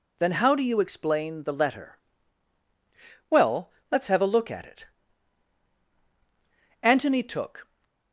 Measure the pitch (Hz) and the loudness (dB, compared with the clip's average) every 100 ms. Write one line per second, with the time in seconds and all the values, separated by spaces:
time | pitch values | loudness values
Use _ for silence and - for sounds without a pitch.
0 | _ _ 175 175 247 294 254 220 185 - | _ _ -2 2 2 2 0 0 0 -2
1 | 156 151 156 160 147 143 147 104 82 - | -2 -2 -2 -8 -8 -2 -2 -2 -18 -20
2 | _ _ _ _ _ _ _ _ _ _ | _ _ _ _ _ _ _ _ _ _
3 | - - _ 311 123 131 180 _ _ 277 | -20 -20 _ 4 4 0 -8 _ _ -2
4 | - 185 190 226 226 92 - - - _ | 0 0 2 0 -2 -12 -12 -20 -20 _
5 | _ _ _ _ _ _ _ _ _ _ | _ _ _ _ _ _ _ _ _ _
6 | _ _ _ _ _ _ _ _ 220 262 | _ _ _ _ _ _ _ _ 2 4
7 | 285 262 - 147 - - - _ _ _ | 2 -2 -2 -6 -6 -12 -20 _ _ _
8 | _ | _